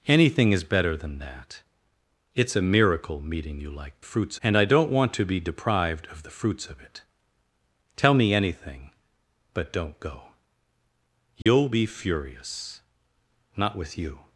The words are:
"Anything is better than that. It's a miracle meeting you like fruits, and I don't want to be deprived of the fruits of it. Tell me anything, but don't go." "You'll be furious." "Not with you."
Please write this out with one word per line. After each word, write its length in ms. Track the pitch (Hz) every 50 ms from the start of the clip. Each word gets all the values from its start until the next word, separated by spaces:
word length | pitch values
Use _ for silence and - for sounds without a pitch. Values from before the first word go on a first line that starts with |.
| _
"Anything 440 | - 143 160 165 139 - - 120 104
is 120 | 101 90 82
better 340 | - 101 95 85 85 80
than 220 | 73 78 76 71 69
that. 420 | 69 69 65 67 64 _ - - _ _ _ _ _ _ _ _ _ _ _ _ _ _ _
It's 220 | 123 123 123 -
a 60 | 107
miracle 600 | 92 92 98 110 110 98 85 80 - - 78 71
meeting 380 | 71 78 82 82 80 78 73 71
you 100 | 73 73
like 340 | 71 73 73 71 _ _
fruits, 360 | - - - 113 101 - - -
and 140 | - 113 104
I 80 | 104 104
don't 280 | 101 135 156 160 -
want 220 | 135 131 131 117 -
to 120 | - 104
be 140 | 90 95 92
deprived 680 | 80 85 80 - - 117 107 95 87 82 80 78 - -
of 140 | - 80
the 80 | 76 -
fruits 360 | - - - 110 - - - -
of 120 | 85 -
it. 220 | - - _ - _ _ _ _ _ _ _ _ _ _ _ _ _ _ _ _ _ _ _
Tell 180 | - - 143 143
me 200 | 135 117 101 101
anything, 560 | 104 101 90 80 - - - 67 67 67 71 _ _ _ _ _ _ _ _ _ _ _ _ _
but 180 | 90 82 -
don't 260 | - 92 85 76 76 _
go." 300 | - 85 69 65 - - _ _ _ _ _ _ _ _ _ _ _ _ _ _ _ _ _ _ _ _ _
"You'll 320 | _ - 107 120 139 143
be 200 | 135 117 113 110
furious." 960 | 107 - - - 95 85 76 71 67 64 - - - - - - - - - _ _ _ _ _ _ _ _ _ _ _ _ _ _ _
"Not 200 | 101 101 104 -
with 200 | 101 82 78 -
you." 260 | - 85 78 69 69 - _ _